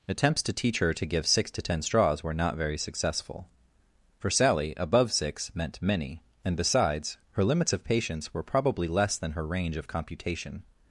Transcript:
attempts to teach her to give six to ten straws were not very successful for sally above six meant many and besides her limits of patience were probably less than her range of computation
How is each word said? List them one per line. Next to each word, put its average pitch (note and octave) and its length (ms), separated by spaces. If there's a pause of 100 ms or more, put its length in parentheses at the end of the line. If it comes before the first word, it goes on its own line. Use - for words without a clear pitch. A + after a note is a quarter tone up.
attempts C#3+ 360
to - 100
teach - 260
her E2 140
to - 120
give D#2+ 220
six - 240
to - 100
ten E2 200
straws D#2+ 420
were D#2+ 100
not D#2+ 240
very D2+ 200
successful - 720 (680)
for - 120
sally D#2+ 460
above A2 360
six - 440
meant D#2+ 260
many E2 420 (200)
and F2+ 140
besides E2+ 600 (140)
her G2+ 120
limits D#3 280
of F#2+ 120
patience A2 500
were D#2+ 100
probably C3+ 440
less G2 300
than D#2+ 160
her D#2+ 120
range E2 320
of D2+ 100
computation E2+ 760 (260)